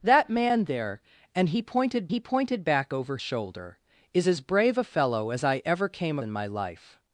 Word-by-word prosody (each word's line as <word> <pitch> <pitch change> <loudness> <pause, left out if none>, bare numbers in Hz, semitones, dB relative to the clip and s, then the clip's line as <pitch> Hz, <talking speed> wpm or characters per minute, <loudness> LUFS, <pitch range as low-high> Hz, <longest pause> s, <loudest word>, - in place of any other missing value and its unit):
That 260 +3 +7
man 235 -1 +3
there," 115 - -4 0.4
and 185 -1 +3
he 230 - 0
pointed 250 -6 -1
he 235 +6 -1
pointed 255 -6 -1
back 135 -3 +2
over 135 +1 -4
shoulder, 95 -9 -7 0.4
"is 180 0 +3
as 180 -5 +3
brave 210 - +3
a 250 - +2
fellow 115 - 0
as 125 +3 -3
I 135 -1 +2
ever 175 +5 +1
came 160 -5 -3
in 110 - -7
my 105 -1 -4
life. 100 -5 -8
165 Hz, 195 wpm, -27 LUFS, -, 0.4 s, That